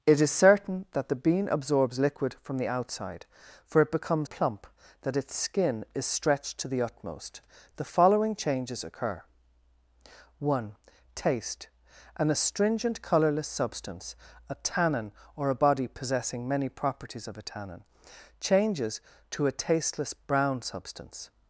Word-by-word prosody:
It 155 Hz, -1 st, +8 dB
is 150 Hz, -1 st, +5 dB
certain 190 Hz, +2 st, +6 dB
that 140 Hz, -, -3 dB
the 145 Hz, -, +1 dB
bean 165 Hz, +9 st, +2 dB
absorbs 135 Hz, -3 st, +1 dB
liquid 140 Hz, -1 st, 0 dB
from 135 Hz, -, -6 dB
the 125 Hz, -, -1 dB
outside, 125 Hz, -1 st, -6 dB, 0.4 s
for 155 Hz, -, +5 dB
it 150 Hz, -, +2 dB
becomes 160 Hz, -2 st, -1 dB
plump 130 Hz, -6 st, -3 dB, 0.4 s
that 135 Hz, +1 st, -3 dB
its 135 Hz, -1 st, -3 dB
skin 150 Hz, -, 0 dB
is 135 Hz, -, -3 dB
stretched 140 Hz, -2 st, 0 dB
to 135 Hz, -, -4 dB
the 130 Hz, -2 st, -1 dB
utmost. 120 Hz, 0 st, -7 dB, 0.3 s
The -, -, -6 dB
following 210 Hz, +4 st, +5 dB
changes 130 Hz, -, -3 dB
occur: 80 Hz, -, -6 dB, 1.1 s
one, 130 Hz, -8 st, -2 dB, 0.4 s
Taste. -, -, -2 dB, 0.5 s
An 155 Hz, 0 st, +2 dB
astringent 220 Hz, -, +1 dB
colourless 155 Hz, -3 st, +2 dB
substance -, -, -6 dB, 0.3 s
(a -, -, -6 dB
tannin 150 Hz, -, 0 dB, 0.2 s
or 140 Hz, -2 st, -2 dB
a 135 Hz, +1 st, -1 dB
body 140 Hz, -4 st, +4 dB
possessing 125 Hz, -1 st, -4 dB
many 140 Hz, -1 st, -1 dB
properties 130 Hz, -4 st, -5 dB
of 110 Hz, -, -11 dB
a 110 Hz, -, -13 dB
tannin) 100 Hz, -5 st, -11 dB, 0.6 s
changes 190 Hz, -, +1 dB, 0.3 s
to 145 Hz, -2 st, +1 dB
a -, -, +1 dB
tasteless 155 Hz, -3 st, -1 dB
brown 140 Hz, -3 st, 0 dB
substance. -, -, -10 dB
140 Hz, 140 wpm, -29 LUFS, 125-160 Hz, 1.1 s, It